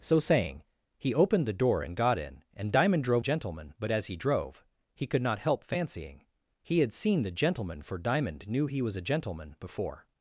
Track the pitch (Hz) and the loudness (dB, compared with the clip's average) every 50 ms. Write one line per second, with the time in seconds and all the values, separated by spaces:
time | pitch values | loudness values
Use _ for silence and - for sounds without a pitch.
0 | - - 160 160 - - 170 131 90 71 67 73 - _ _ _ _ _ _ _ | 2 4 2 4 6 4 4 4 4 0 -6 -12 -18 _ _ _ _ _ _ _
1 | - 135 110 135 185 196 226 185 143 110 98 95 127 127 104 82 73 76 87 101 | -4 0 4 4 4 4 4 2 2 0 0 2 2 2 4 2 0 -4 -2 2
2 | 117 123 120 87 73 69 67 69 _ _ _ - 104 107 101 131 170 202 190 160 | 2 2 2 2 -2 -8 -10 -16 _ _ _ -6 -4 2 4 4 4 4 4 2
3 | 127 123 120 120 117 135 147 165 - 98 80 80 78 73 - _ 107 104 110 110 | 2 2 2 2 2 0 -2 -2 -2 -6 -8 -8 -12 -14 -10 _ -2 0 0 -2
4 | 98 - 92 85 - 139 143 101 73 65 - - _ _ _ _ _ _ _ - | -2 -4 -8 -4 0 0 0 0 -2 -4 -12 -18 _ _ _ _ _ _ _ -8
5 | 147 - - 131 123 123 110 104 - 156 139 - - - - 175 175 - - 87 | -4 -2 0 0 0 0 -2 -2 0 0 0 0 -2 -6 -4 -4 -4 -4 -6 -8
6 | 76 71 69 67 _ _ _ _ _ _ _ _ _ - 165 170 147 117 - - | -8 -12 -14 -20 _ _ _ _ _ _ _ _ _ 0 2 2 2 2 0 0
7 | - 214 208 165 107 95 87 - 143 170 175 - 104 87 82 76 73 - 98 87 | 2 2 2 2 0 0 0 0 0 0 0 -2 -4 -6 -6 -8 -8 -8 -8 -4
8 | 82 117 127 151 143 90 78 69 85 101 113 135 151 143 139 135 127 113 98 95 | -2 0 0 0 0 -2 -4 -8 -8 -4 -2 0 0 0 -2 -2 -2 -2 -2 -4
9 | 87 127 139 160 - 107 85 80 78 73 73 _ - 90 - - 98 76 71 - | -2 -2 -2 -2 -2 -4 -8 -8 -10 -14 -14 _ -14 -10 -6 -6 -6 -6 -6 -10
10 | _ _ _ _ | _ _ _ _